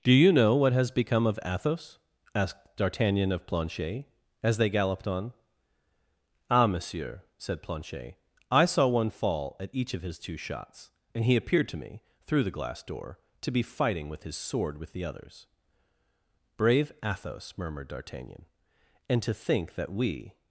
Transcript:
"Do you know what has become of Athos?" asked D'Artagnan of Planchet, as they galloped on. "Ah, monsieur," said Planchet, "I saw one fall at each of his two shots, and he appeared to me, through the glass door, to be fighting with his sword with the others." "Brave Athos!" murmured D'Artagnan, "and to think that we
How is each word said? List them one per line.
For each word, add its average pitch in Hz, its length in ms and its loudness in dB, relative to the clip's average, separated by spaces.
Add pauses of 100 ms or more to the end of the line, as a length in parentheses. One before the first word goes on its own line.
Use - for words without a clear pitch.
"Do 123 80 4
you 151 200 8
know 120 240 6
what 135 180 4
has 127 160 2
become 117 380 2
of 104 180 0
Athos?" - 540 -4 (340)
asked - 420 -4
D'Artagnan 98 560 2
of 90 140 -2
Planchet, 85 600 -4 (360)
as 113 160 2
they 110 120 2
galloped 95 380 0
on. 98 240 -4 (1200)
"Ah, 123 160 6
monsieur," 82 560 -4 (160)
said 87 240 -6
Planchet, 78 540 -10 (340)
"I 139 160 6
saw 151 220 2
one 117 240 2
fall 80 480 -2
at 95 120 -8
each 127 220 -4
of 87 80 -6
his 85 160 -8
two 82 200 -10
shots, - 520 -12 (240)
and 117 120 -2
he 127 100 6
appeared 151 340 2
to - 80 -8
me, 71 240 -12 (220)
through 147 200 0
the 85 140 -2
glass 64 240 -6
door, - 380 -12 (220)
to 139 100 -4
be 123 100 2
fighting 95 480 -2
with 76 140 -10
his 80 120 -10
sword 80 440 -4
with 78 140 -10
the 90 120 -6
others." - 400 -12 (1120)
"Brave 123 340 4 (140)
Athos!" 76 500 -6
murmured 76 340 -6
D'Artagnan, 64 560 -12 (640)
"and 120 140 2
to 107 140 -2
think 101 400 -2
that 85 160 -6
we 98 420 -4 (180)